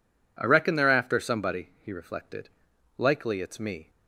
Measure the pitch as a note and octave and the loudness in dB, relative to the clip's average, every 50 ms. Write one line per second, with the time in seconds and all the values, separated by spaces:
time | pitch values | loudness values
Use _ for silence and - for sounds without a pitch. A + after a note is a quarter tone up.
0 | _ _ _ _ _ _ _ - - A2 C#3+ D#3 D#3 - E3 D3+ C#3 C#3 C3+ B2+ | _ _ _ _ _ _ _ -6 2 4 4 4 4 2 0 2 4 4 4 4
1 | - - B2 A2 - - A#2+ A2 F#2+ F#2+ F2+ F#2 E2+ _ _ _ _ A2 G2 F2 | 2 0 -2 -2 0 -2 -2 -2 -2 -2 -4 -4 -8 _ _ _ _ -10 -10 -10
2 | - - - F2 - _ - G2+ - - _ _ _ _ _ _ _ _ _ - | -10 -10 -10 -10 -10 _ -12 -12 -12 -14 _ _ _ _ _ _ _ _ _ 0
3 | A2+ C3 D3+ D3 - A#2 G#2 F#2+ F2+ - - - A2 G#2+ F#2+ D#2+ D#2 _ _ _ | 2 2 2 0 -2 -4 -4 -4 -4 -8 -8 -8 -6 -6 -6 -8 -12 _ _ _
4 | _ | _